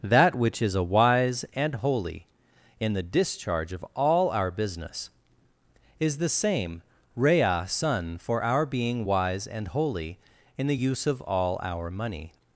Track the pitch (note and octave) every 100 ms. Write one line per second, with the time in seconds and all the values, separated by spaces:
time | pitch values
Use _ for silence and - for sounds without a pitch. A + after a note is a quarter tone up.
0 | G2 A#2+ E3+ B2 A#2 - A2 F#2+ F2 G2+
1 | A#2+ B2 B2+ A#2+ - C3 D3+ C3+ C#3 B2+
2 | E2+ E2 - _ _ _ _ _ A2 G2+
3 | F2 C#3+ F#3+ - - E2 D#2+ F2+ - -
4 | C#3+ E3+ F#3 G#2+ F#2 F2+ G#2+ E2+ D#2 -
5 | - _ _ _ _ _ _ _ _ _
6 | D#3 C#3+ E3 - G#3+ E3 F2 E2 _ _
7 | _ A#2 C#3 C3 G#2+ F2 F#2 - D#3+ A2+
8 | E2+ E2+ - A#2 A2+ C3 D3+ C3 A#2+ A#2+
9 | G2 F#2+ F#2 F#2+ G2 A2 G2+ C#3 D#3 F#2+
10 | D#2+ F2+ _ _ _ - C#3 C#3 C3 C3
11 | D3+ C3 - F#2 F2+ F#2 F#2 E2+ E2+ F#2+
12 | A#2 E2 D#2+ _ _